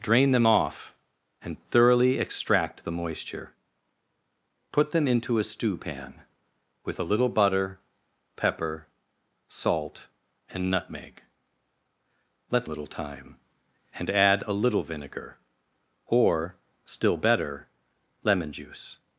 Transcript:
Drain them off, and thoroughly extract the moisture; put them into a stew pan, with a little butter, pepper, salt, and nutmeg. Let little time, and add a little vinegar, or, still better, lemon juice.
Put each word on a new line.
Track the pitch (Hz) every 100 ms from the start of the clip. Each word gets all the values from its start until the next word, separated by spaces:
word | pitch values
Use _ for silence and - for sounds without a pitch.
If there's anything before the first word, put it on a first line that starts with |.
Drain | - 117 139
them | 127 113
off, | 104 73 - - _ _ _ _ _
and | - 80 _
thoroughly | 123 120 123 127 127
extract | 95 - - 98 82 -
the | -
moisture; | 85 85 80 - 76 73 _ _ _ _ _ _ _ _ _ _ _ _
put | - 147
them | 165 143
into | 120 - 113
a |
stew | 104 - 113 87
pan, | - 67 67 - - _ _ _ _ _
with | - 85
a |
little | 85 107 123
butter, | 107 101 95 95 98 _ _ _ _ _
pepper, | - 101 - 80 80 - _ _ _ _ _ _
salt, | - 107 82 76 - - _ _ _ _
and | 92 92
nutmeg. | 92 - 76 - - _ _ _ _ _ _ _ _ _ _ _ _ _
Let | 120 80
little | 73 73
time, | - 73 71 69 - _ _ _ _ _
and | - 90
add | 101 98 101 104
a |
little | 101 120 104
vinegar, | 78 78 71 - - - _ _ _ _ _ _ -
or, | 123 104 82 87 - _ _
still | - - 107 82
better, | 107 113 76 69 - _ _ _ _ _
lemon | 110 95 78
juice. | 73 71 - - - _